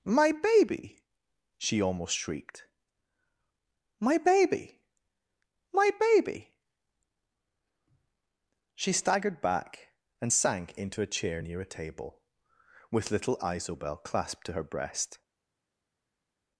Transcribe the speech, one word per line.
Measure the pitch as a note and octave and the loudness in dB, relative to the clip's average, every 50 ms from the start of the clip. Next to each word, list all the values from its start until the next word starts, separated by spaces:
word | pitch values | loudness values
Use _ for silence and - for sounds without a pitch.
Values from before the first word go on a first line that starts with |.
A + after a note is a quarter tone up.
| _ | _
"My | - G#3+ D4 D4+ D#4 | 2 4 4 4 4
baby!" | D#4 D#4 - G#4+ A4+ G#4+ D#4+ - - - - G#2+ - _ _ _ _ _ _ _ _ _ _ _ _ _ | 2 0 0 6 6 6 6 6 0 -6 -6 -14 -20 _ _ _ _ _ _ _ _ _ _ _ _ _
she | - - A2+ G#2 | -4 -2 2 2
almost | G2 F#2 F#2 F2+ E2+ - - | 2 2 0 -4 -4 -4 -4
shrieked. | - - - D#2+ C#2+ - - - - - _ _ _ _ _ _ _ _ _ _ _ _ _ _ _ _ _ _ _ _ _ _ _ _ _ _ _ | -6 -4 -6 -8 -8 -10 -14 -20 -20 -20 _ _ _ _ _ _ _ _ _ _ _ _ _ _ _ _ _ _ _ _ _ _ _ _ _ _ _
"My | G#3 B3 D#4 | 0 0 0
baby | E4 D#4+ F#4 F#4 G4 F#4+ - - - - - - _ _ _ _ _ _ _ _ _ _ _ _ _ _ _ _ _ _ _ - | 2 4 4 6 6 4 4 2 -4 -4 -12 -20 _ _ _ _ _ _ _ _ _ _ _ _ _ _ _ _ _ _ _ 2
my | F#4+ G4+ G4+ G4 G4 | 4 4 4 2 2
baby" | G#4+ A4+ A4+ F#4+ - - - - - _ _ _ _ _ _ _ _ _ _ _ _ _ _ _ _ _ _ _ _ _ _ _ _ _ _ _ _ _ _ _ _ _ _ _ _ _ _ _ _ _ _ _ _ _ _ | 4 6 6 6 4 2 -8 -8 -12 _ _ _ _ _ _ _ _ _ _ _ _ _ _ _ _ _ _ _ _ _ _ _ _ _ _ _ _ _ _ _ _ _ _ _ _ _ _ _ _ _ _ _ _ _ _
She | - - G3 | -6 -2 -2
staggered | F3 - - F#3 F#3 G3+ F#3+ G#3 F3 - | -2 0 2 2 0 2 0 -2 -4 -2
back | - F2+ F2+ E2+ - - - - - _ _ _ _ _ _ _ | -2 0 0 0 -4 -6 -20 -20 -20 _ _ _ _ _ _ _
and | A#2+ A#2 | -2 0
sank | - - - D3 A2+ F#2 F2 - - - | 0 2 2 0 0 -2 -6 -10 -10 -8
into | G2+ G2 - - | -8 -8 -4 -4
a | G#2 - | -4 -4
chair | - - - F#2 E2 E2 | -4 -4 -4 -2 -4 -4
near | D#2+ E2 F2 F2+ | -6 -6 -8 -8
a | F#2+ - - | -8 -10 -10
table, | - D#2+ D#2+ - - A#1+ - - _ _ _ _ _ _ _ _ _ _ _ - - - _ | -10 -10 -10 -10 -10 -12 -12 -14 _ _ _ _ _ _ _ _ _ _ _ -20 -20 -10 _
with | - A2+ G2 - | -2 -2 0 0
little | G#2 G2 - - B2 | -4 -2 0 -2 -2
Isobel | - - F2+ F2+ F2 - - E2+ C2+ D2+ D2 D2+ | -2 -2 -4 -4 -4 -6 -8 -10 -8 -6 -8 -8
clasped | - _ - - G#2 E2+ - - _ - | -8 _ -4 -4 -2 -2 -4 -10 _ -10
to | - E2 | -8 -6
her | E2+ D#2 | -6 -6
breast. | - - D2 C#2 D2+ - - - - - _ _ _ _ _ _ _ _ _ _ _ _ _ _ _ _ _ _ _ _ _ _ _ _ _ _ _ _ | -6 -6 -8 -8 -6 -6 -8 -8 -8 -10 _ _ _ _ _ _ _ _ _ _ _ _ _ _ _ _ _ _ _ _ _ _ _ _ _ _ _ _